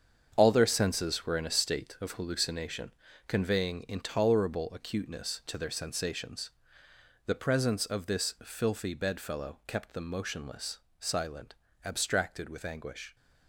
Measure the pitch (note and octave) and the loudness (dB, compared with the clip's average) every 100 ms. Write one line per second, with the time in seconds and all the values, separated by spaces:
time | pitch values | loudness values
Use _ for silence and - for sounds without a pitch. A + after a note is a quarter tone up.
0 | _ _ _ - G#2+ B2 A2+ - G2 - | _ _ _ 8 8 10 6 6 2 2
1 | E2+ - - E2 E2 - - D2+ - - | -2 -2 0 0 2 0 2 -2 -4 -8
2 | F#2 - F2 E2+ - E2 D#2+ - B1 _ | -8 -6 -4 -2 -2 -2 -6 -8 -10 _
3 | - - - G#2+ F2+ G2+ F2+ F2 - G2 | -20 -20 0 0 4 2 2 -4 -6 -6
4 | - A2 G#2+ A2+ F#2+ E2 D#2+ F2+ - G#2+ | -2 4 6 6 4 -2 -4 -8 -4 -4
5 | - E2 - - - D#2 D#2 - - - | -4 -8 -6 -8 -8 -6 -6 -4 -6 -4
6 | F2+ D#2+ - - - _ _ - - - | -2 -4 -8 -10 -12 _ _ -20 -20 -20
7 | - _ - F#2+ - C3 B2+ G#2 - G2+ | -20 _ -4 -2 2 4 4 0 -2 -4
8 | F2+ F#2+ - - - - A2+ G#2 F#2 D#2+ | 0 0 0 -4 -16 0 0 0 -4 -2
9 | F#2+ F#2 - D2+ C#2 - - - - F#2 | -2 -2 -6 -6 -6 -10 -6 -6 -6 -8
10 | E2+ F2+ - - C#2+ - - - _ _ | -4 -4 -4 -6 -8 -8 -10 -10 _ _
11 | - F2+ E2 D2 - - _ _ G2 F#2 | -2 -2 -2 -8 -14 -20 _ _ -8 -4
12 | - G2 F2 - D2+ D#2 F2 D#2+ D2 - | 2 2 2 -6 -10 -8 -8 -8 -10 -12
13 | - _ _ _ | -14 _ _ _